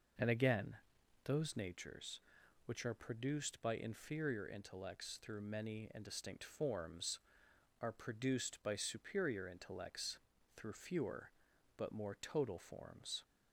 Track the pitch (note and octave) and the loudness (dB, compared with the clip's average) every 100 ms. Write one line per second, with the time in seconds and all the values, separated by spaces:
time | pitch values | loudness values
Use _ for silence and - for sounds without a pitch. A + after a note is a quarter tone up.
0 | _ - A#2 A#2 C3 G#2+ A2 A2+ - - | _ 4 6 8 8 6 2 -6 -14 -20
1 | _ - - C#3+ D#3 - F#2+ - - - | _ -8 2 2 2 0 -2 -4 -8 -8
2 | - - - - - - - - A#2+ A2 | -10 -10 -14 -20 -20 -12 -4 0 0 -2
3 | - A2+ C3 D3 - - A#2+ A2+ A2+ A2 | -2 0 2 2 0 0 2 2 0 -4
4 | - D3+ D3+ A2+ F#2+ G2+ - F#2+ F#2 - | -2 2 2 2 -2 -6 -6 -6 -6 -6
5 | - - - G#2+ G#2 G#2+ A2 A2 A2 A2+ | -6 -6 -4 -4 -2 -2 0 -4 -6 -8
6 | G2 - - F2+ - - D3 G2 E2 E2+ | -6 -6 -6 -8 -10 0 2 2 -2 -4
7 | - - - - - - _ _ A#2 - | -4 -4 -10 -20 -20 -20 _ _ -4 -2
8 | - A2 C3 B2+ - - G#2 G#2 - A2+ | -6 0 4 4 2 -2 0 2 0 -2
9 | - G3 F3 G2+ F#2 F2 - F#2+ E2+ - | -2 2 2 2 -2 -8 -6 -6 -4 -4
10 | - - _ _ _ - A2 - - F3+ | -4 -6 _ _ _ -8 -6 -6 0 2
11 | G#2+ - - - - _ _ - - G#2+ | 2 0 -8 -18 -20 _ _ -2 -2 0
12 | G#2 G2+ - D#3 B2 E2+ - - - - | -4 -4 0 2 2 0 -6 -10 -10 -10
13 | - - - _ _ | -2 -2 -2 _ _